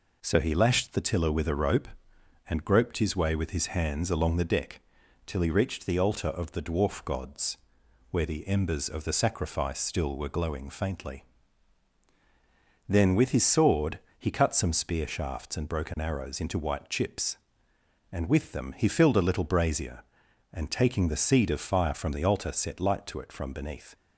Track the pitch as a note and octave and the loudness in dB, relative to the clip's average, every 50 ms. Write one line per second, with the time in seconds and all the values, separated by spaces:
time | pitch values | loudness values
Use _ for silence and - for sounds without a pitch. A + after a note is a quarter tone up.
0 | _ _ _ _ - - - D#2+ C#2+ D#2+ D2+ E2 A2 A#2+ A#2+ - - - - - | _ _ _ _ -6 0 0 2 2 2 2 4 4 4 4 0 -2 -2 -4 -4
1 | - - - F2+ E2 D#2+ D#2 D#2+ D2+ D#2 D2 C#2+ D2+ C#2+ F#2+ C#3 - - - - | -2 0 0 2 2 2 2 0 0 0 0 0 2 2 2 2 0 -4 -18 -20
2 | _ - - - _ - _ _ _ - F2 D#2 - - G2 A2 A#2+ - - - | _ -20 -20 -20 _ -20 _ _ _ -4 -4 -4 0 4 4 4 4 2 -2 -2
3 | A2+ F#2 - F#2 E2 D#2+ D#2+ D#2 D#2+ - - E2+ - - - F2+ E2 D#2 C#2+ D2+ | -2 0 2 0 2 2 2 0 -2 -2 -2 -4 -4 -2 -2 0 0 0 0 -2
4 | F2 F#2 F2 D#2 D#2+ E2 E2 F2 F2 E2+ G#2 D#2 C2 - - - _ _ _ _ | 0 0 2 2 4 4 4 2 2 2 0 0 0 -4 -16 -20 _ _ _ _
5 | _ _ _ _ _ - - F#2 E2+ E2 D#2 G2 A#2+ - - - - - F2 F2 | _ _ _ _ _ -6 -2 0 0 2 4 2 2 2 -2 -8 -4 -2 0 2
6 | F#2 G#2 G#2+ - - D#2+ C#2 D#2+ F2 D#2 - E2+ D2 - E2 F2 G2+ F#2+ - - | 2 2 0 -2 -4 -4 -4 -4 -6 -4 -6 -6 -6 -2 0 2 2 0 0 -6
7 | - - C#2+ C2 C2+ C2+ - - - - - _ _ _ _ _ _ _ _ _ | -6 -4 -4 -4 -6 -12 -10 -8 -8 -8 -8 _ _ _ _ _ _ _ _ _
8 | _ _ - F2 D#2 D2+ D#2+ D2+ - F#2 G2 G2+ F#2+ E2 E2 D2 C#2+ - - D#2+ | _ _ -2 -2 0 0 -2 -6 -2 0 0 2 2 0 0 -2 -4 -6 -6 -6
9 | D#2+ E2+ D#2 - - - - - - - - D#2+ C#2+ C2+ C2+ - - - - F#2 | -4 -2 -2 0 0 0 0 -2 -8 -4 -2 -2 -2 -2 -4 -6 -6 -4 -2 -2
10 | D#2+ C#2+ C#2 C2+ D2 C#2+ - F2 E2+ D#2+ D2 C2 C2+ C#2 - - G2+ F#2+ F#2 - | -2 0 -2 -4 -6 -4 -2 -2 -2 -2 -4 -6 -10 -12 -8 -6 -4 -4 -4 -6
11 | - C#2 C2+ - - _ _ _ _ _ _ _ _ _ _ _ _ _ _ _ | -10 -12 -12 -12 -18 _ _ _ _ _ _ _ _ _ _ _ _ _ _ _
12 | _ _ _ _ _ _ _ _ _ _ _ _ _ _ _ _ _ - F#2+ G#2 | _ _ _ _ _ _ _ _ _ _ _ _ _ _ _ _ _ 4 6 6
13 | G2+ F#2 F#2 G2+ B2+ B2+ - A#2 - - - D#3+ D#3+ C#3+ F2 D2 D2+ D#2+ D#2 - | 6 6 6 4 4 4 4 2 4 4 4 6 6 6 4 4 0 -2 -4 -8
14 | _ _ _ _ - G#2 - - C#3 - - - - F2 D#2+ - - - F2 D#2+ | _ _ _ _ -6 -4 2 2 2 2 4 0 0 2 0 0 -2 -2 -2 -2
15 | D2+ C2+ - - D2+ C2+ C2 - - - - D#2 D2+ D2+ E2 D#2+ D2+ - - D#2 | -2 -4 -4 -6 -6 -6 -6 -8 -10 -8 -6 -6 -6 -4 -2 -4 -4 -4 -4 -4
16 | D2+ D#2+ D#2 C2+ C2+ C2+ C2+ - E2+ D#2+ - F2+ D2 D2+ C#2+ C#2 - _ - - | -2 -2 -2 -4 -6 -8 -6 -6 -4 -2 -2 -2 -2 -2 -4 -4 -4 _ -4 -4
17 | A2+ - - - - - - _ _ _ _ _ _ _ _ _ _ _ _ _ | -4 -4 -4 -6 -6 -6 -8 _ _ _ _ _ _ _ _ _ _ _ _ _
18 | _ _ - F2 E2+ F2 C#3 D#3+ - - - D2 C2 C2+ C2 - - G2+ - - | _ _ -4 -4 0 2 2 2 2 -2 -8 -8 -8 -8 -4 0 0 0 4 4
19 | E3 D3 A#2 G#2 F2 F#2 F2+ - F2 - F#2 E2+ E2+ E2 D2+ - C#2+ B1 B1 - | 4 6 6 4 4 4 2 0 0 2 2 2 4 2 0 -2 -6 -8 -12 -16
20 | - _ _ _ _ _ _ _ _ _ - E2+ D#2 D2+ - - B2 A#2+ - G#2 | -20 _ _ _ _ _ _ _ _ _ -8 -8 -6 -6 0 2 2 2 4 2
21 | F2+ D#2 D#2 D2 - - C#3 C3 G#2+ E2 D2+ C#2+ - - G2 F#2 F2 D#2 C#2 - | 0 0 0 -2 2 4 4 4 4 4 0 -2 -2 0 0 2 2 0 -2 -2
22 | - D#2+ C#2+ D2 D#2+ F#2+ G#2 F#2 - D2+ - - - - - - F2+ G2 G2 - | -4 -4 -2 0 2 2 2 2 -2 -6 -6 -4 -6 -6 -6 -2 0 0 0 -2
23 | - - - C2 B1+ - - - D2+ C2+ C2+ C#2+ C#2 D2+ C#2+ - - - - _ | -4 -10 -10 -10 -10 -12 -10 -8 -8 -8 -6 -8 -8 -8 -8 -10 -14 -20 -20 _
24 | _ _ _ | _ _ _